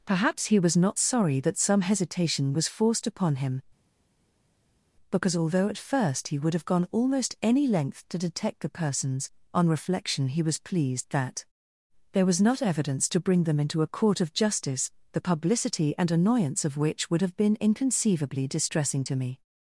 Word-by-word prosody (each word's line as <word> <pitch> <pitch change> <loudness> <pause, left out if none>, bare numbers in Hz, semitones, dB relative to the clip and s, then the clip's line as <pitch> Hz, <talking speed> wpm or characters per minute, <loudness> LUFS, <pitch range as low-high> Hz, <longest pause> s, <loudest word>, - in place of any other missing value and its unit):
Perhaps 210 - +1
he 215 -1 +5
was 175 -3 +3
not 185 +4 +3
sorry 190 - +3
that 165 - -1
some 200 -1 +4
hesitation 170 -7 0
was 160 0 +1
forced 220 0 0
upon 185 -9 -1
him, 130 -1 -4 1.5
because 190 -2 0
although 180 +4 +1
at - - -7
first 215 - -1
he 145 - -4
would 165 +3 -1
have 175 -3 -3
gone 180 -1 +1
almost 255 +1 0
any 260 +6 +3
length 180 - -2
to 185 - -5
detect 180 +4 -4
the 165 - -5
persons, 140 -4 -3 0.2
on 175 0 +3
reflection 160 -3 -1
he 165 +5 -1
was 160 -3 -1
pleased 130 - -3
that 135 -4 -3 0.7
there 190 -2 +3
was 185 0 +3
not 250 +6 +3
evidence 150 - 0
to 185 - +1
bring 180 +1 +2
them 160 -3 0
into 150 +2 -1
a 155 - +2
court 205 +1 +1
of 165 -4 -1
justice, 160 -12 0 0.2
the 165 - -3
publicity 175 - 0
and 180 -1 0
annoyance 175 - +2
of 150 -2 -3
which 155 +4 -1
would 170 -1 +1
have 185 -2 -1
been 210 0 +3
inconceivably 210 - +1
distressing 150 -2 0
to 135 +2 -4
me. 130 0 -5
170 Hz, 175 wpm, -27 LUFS, 150-205 Hz, 1.5 s, he